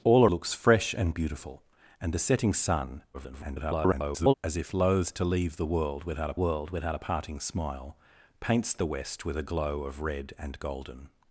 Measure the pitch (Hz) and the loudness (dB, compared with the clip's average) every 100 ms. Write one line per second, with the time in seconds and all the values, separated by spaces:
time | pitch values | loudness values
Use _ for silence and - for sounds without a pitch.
0 | - 127 113 87 - - - 110 - - | 8 8 8 6 -2 2 6 6 4 0
1 | 87 80 78 71 - 65 _ _ - _ | 0 0 -2 -4 -12 -16 _ _ -20 _
2 | 87 85 - 131 107 90 - 80 67 67 | -4 -2 2 2 2 0 0 0 -2 -10
3 | _ 67 69 65 - 73 76 80 92 95 | _ -16 -14 -12 -8 -6 -2 2 2 2
4 | 73 73 127 139 85 82 78 92 92 95 | -2 2 2 2 -2 -4 -4 2 4 4
5 | 87 - 90 90 87 78 80 85 76 71 | 0 -2 0 2 0 -2 -2 0 0 -4
6 | 87 82 76 85 87 78 76 90 80 78 | -6 -4 -4 0 0 0 -4 -4 -4 -4
7 | - 82 76 73 - 87 76 67 67 - | -4 -4 -4 -8 -6 -4 -4 -6 -12 -16
8 | _ - _ _ - 117 110 - 82 69 | _ -20 _ _ 0 0 0 -4 -2 -2
9 | 67 - 85 73 73 85 76 73 69 69 | -8 -8 -6 -4 -2 -2 -2 -2 -6 -6
10 | 78 71 67 - 76 69 71 67 67 64 | -4 -4 -8 -10 -10 -8 -8 -8 -10 -14
11 | 69 _ _ | -18 _ _